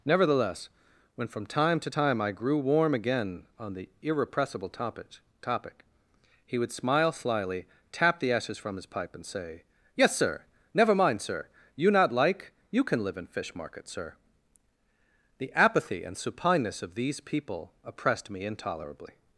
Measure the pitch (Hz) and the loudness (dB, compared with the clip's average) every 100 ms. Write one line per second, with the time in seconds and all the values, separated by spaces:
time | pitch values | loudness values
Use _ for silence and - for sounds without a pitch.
0 | 139 180 170 139 104 87 - _ _ _ | 4 4 6 4 2 -2 -14 _ _ _
1 | _ - 117 110 104 151 160 165 151 156 | _ -8 -6 -6 -4 0 2 2 -2 0
2 | 143 117 104 95 120 151 131 151 160 127 | 2 2 0 -2 0 0 2 4 4 2
3 | 110 127 101 87 - - 107 92 92 _ | 0 0 -2 -8 -14 -14 -10 -10 -12 _
4 | 147 151 120 - 135 101 92 - 117 98 | -4 -2 0 -2 -2 -4 -10 -6 -8 -8
5 | - - _ _ - 117 - _ _ _ | -16 -20 _ _ -4 -4 -6 _ _ _
6 | _ _ _ _ _ 123 120 - 127 143 | _ _ _ _ _ -2 -2 -2 0 4
7 | 165 - 123 110 95 92 - _ _ - | 2 0 -2 -2 -2 -6 -8 _ _ 2
8 | 170 170 131 117 - 104 107 95 - 101 | 2 2 0 0 -2 -8 -8 -8 -8 -8
9 | 87 - 82 101 85 82 _ _ _ - | -8 -10 -10 -10 -10 -14 _ _ _ 2
10 | 262 - 107 73 _ _ _ 175 220 190 | 2 4 0 0 _ _ _ 2 4 6
11 | 175 104 - 85 - _ _ - 180 202 | 4 2 -4 -8 -8 _ _ 0 4 6
12 | 170 120 151 196 - _ _ 220 269 127 | 4 4 2 2 -10 _ _ -2 0 0
13 | 98 90 78 - - 87 78 - - - | 0 -4 -8 -8 -8 -10 -12 -14 -12 -10
14 | 80 - _ _ _ _ _ _ _ _ | -10 -14 _ _ _ _ _ _ _ _
15 | _ _ _ _ 131 - 214 175 - 90 | _ _ _ _ -4 4 4 4 0 -8
16 | 90 92 123 - 170 180 107 - 95 92 | -6 -6 -8 -2 2 4 2 -4 -8 -4
17 | 131 143 - 151 143 90 - _ 123 - | -4 -6 -6 -6 -6 -10 -10 _ -18 -2
18 | 131 117 - 95 101 107 - 82 76 73 | 0 0 -4 -8 -6 -6 -6 -6 -10 -12
19 | - _ _ | -18 _ _